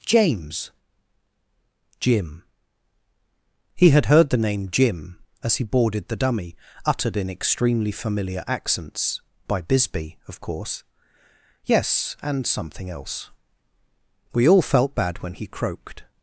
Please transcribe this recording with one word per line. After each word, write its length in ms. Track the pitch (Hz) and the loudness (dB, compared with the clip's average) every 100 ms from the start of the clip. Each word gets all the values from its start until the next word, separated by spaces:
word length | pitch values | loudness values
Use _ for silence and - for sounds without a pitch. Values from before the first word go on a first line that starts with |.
"James!" 640 | - 226 196 104 76 - - _ _ _ _ _ _ _ _ _ _ _ _ _ | 4 4 4 0 -6 -10 -12 _ _ _ _ _ _ _ _ _ _ _ _ _
"Jim." 440 | 127 113 82 76 _ _ _ _ _ _ _ _ _ _ _ _ _ | 0 2 0 -12 _ _ _ _ _ _ _ _ _ _ _ _ _
He 160 | - 175 | 6 8
had 160 | 143 117 | 8 6
heard 240 | 151 151 | 6 6
the 80 | 117 | 2
name 340 | 107 104 95 | 0 -2 -2
Jim 480 | - 127 87 85 90 - _ | 2 2 2 -10 -16 -20 _
as 140 | 117 - | -4 -2
he 60 | |
boarded 440 | 113 127 113 104 - | 0 2 2 0 -6
the 80 | |
dummy, 400 | 107 131 113 87 - - - | -2 -2 -2 -6 -14 -20 -4
uttered 320 | - - 120 101 | -2 0 0 -2
in 120 | 95 | -4
extremely 640 | 92 - - 123 117 107 | -4 -4 0 2 2 0
familiar 520 | 101 110 104 98 92 - | -2 -4 -2 -2 -6 -4
accents; 760 | 127 - - 80 - - - _ _ - | -6 -4 -6 -6 -6 -6 -8 _ _ -4
by 140 | 98 | -4
Bisbee, 560 | 82 135 - 87 78 - - | 0 0 0 -4 -6 -12 -18
of 140 | - | -12
course. 420 | - 80 107 - _ _ _ _ _ _ _ _ | -8 -8 -8 -12 _ _ _ _ _ _ _ _
Yes, 500 | - 214 - - - - | 0 0 2 -4 -6 -8
and 260 | 147 139 117 | -4 -4 -4
something 420 | - 80 - 92 | -6 -6 -8 -8
else. 400 | 80 69 - - - _ _ _ _ _ _ _ _ _ | -8 -10 -12 -14 -20 _ _ _ _ _ _ _ _ _
"We 140 | 120 127 | 2 6
all 140 | 190 | 6
felt 340 | - 131 131 | 4 2 2
bad 240 | - 90 85 | -2 -4 -4
when 140 | 87 | -10
he 140 | 87 107 | -10 -12
croaked." 580 | - 104 85 - - - _ | -6 -6 -6 -14 -18 -20 _